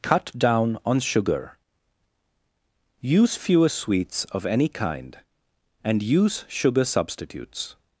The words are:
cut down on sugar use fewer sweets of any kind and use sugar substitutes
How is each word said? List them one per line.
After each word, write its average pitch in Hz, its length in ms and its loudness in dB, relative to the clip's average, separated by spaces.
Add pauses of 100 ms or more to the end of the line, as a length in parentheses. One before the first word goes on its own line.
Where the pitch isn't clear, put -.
cut - 340 0
down 117 480 2
on 127 160 0
sugar 95 580 -2 (1400)
use 180 340 2
fewer 165 340 4
sweets - 600 -2
of 95 160 -4
any 120 200 2
kind 69 520 -8 (640)
and 107 180 0
use 165 480 0
sugar 131 360 0
substitutes - 920 -6 (240)